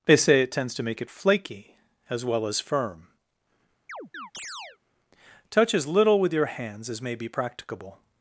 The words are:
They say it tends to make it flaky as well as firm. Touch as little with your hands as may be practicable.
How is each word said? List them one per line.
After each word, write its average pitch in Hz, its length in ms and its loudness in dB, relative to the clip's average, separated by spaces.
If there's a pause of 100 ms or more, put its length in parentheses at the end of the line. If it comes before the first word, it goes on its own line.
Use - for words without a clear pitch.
They 156 100 10
say 139 260 6
it 127 100 0
tends 127 240 -4
to 127 80 -6
make 113 180 -6
it 117 100 -10
flaky 190 680 -2 (340)
as 123 160 -4
well 113 220 0
as 104 120 -4
firm. 101 480 -4 (2500)
Touch - 240 2
as 156 140 0
little 208 320 4
with 180 140 0
your 151 140 2
hands 113 420 -10
as 113 120 -8
may 120 140 -6
be 117 140 -8
practicable. 104 720 -8 (220)